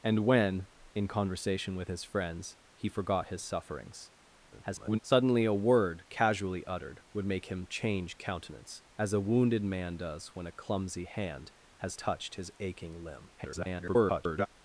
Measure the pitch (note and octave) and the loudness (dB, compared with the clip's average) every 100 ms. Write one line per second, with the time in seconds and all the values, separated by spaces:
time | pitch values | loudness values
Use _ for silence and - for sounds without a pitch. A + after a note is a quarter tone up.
0 | A2+ G#2+ G#2+ B2+ G2+ F#2+ F#2+ - - G#2 | 4 4 6 6 6 2 -6 -16 -8 -4
1 | G2+ G#2 G2 F#2 G#2 F#2 - F#2 F2+ F2 | 0 0 0 0 -2 -2 -2 -6 -6 -6
2 | - G2+ F2 E2 - - - - G#2+ - | -2 -2 -2 -6 -10 -16 -20 -6 -4 -2
3 | F#2+ F#2+ E2 F2+ - F2 - D2 G1+ - | 0 0 0 -8 -4 -6 -6 -10 -10 -16
4 | - - - - - G#2 G#2 F#2+ - G#2+ | -18 -20 -20 -20 -20 -12 -10 -8 -2 -2
5 | - C3 B2+ A#2+ A2 G2+ G#2+ B2 F#2 E2 | 6 6 8 6 4 4 6 6 6 -2
6 | - - A2+ G2+ G2 F#2 - F2+ D2 D2 | -12 2 2 2 -2 -4 -4 -6 -8 -14
7 | - G#2 G2 F#2 - F#2+ F2 - A2+ G2 | -8 -4 -2 -2 -2 -8 -6 -4 0 0
8 | F2 - - F2 - C2+ - - - - | -4 -8 -6 -6 -8 -16 -16 -18 -16 -4
9 | G#2 G2+ G2 A#2+ B2 A2+ G2+ F#2 F2 E2+ | 0 2 4 4 4 4 0 -2 -4 -4
10 | F2 D2+ - F#2 F2 - - G2 F#2 F2+ | -6 -6 -10 -10 -10 -10 -2 -2 0 -6
11 | F2 - F#2 C#2 - - - - F2+ - | -8 -6 -6 -6 -12 -20 -20 -8 -8 -4
12 | - F2+ - - F2 - G2 F#2 E2 E2 | -4 -4 -6 -10 -12 -6 -6 -6 -10 -10
13 | E2+ C2+ - - - C#2 F2+ F2+ F2+ A#2+ | -12 -14 -18 -12 -10 -6 -4 -4 2 4
14 | G2+ E2+ F2 D#2+ F#2+ - | 4 2 0 -2 -2 -2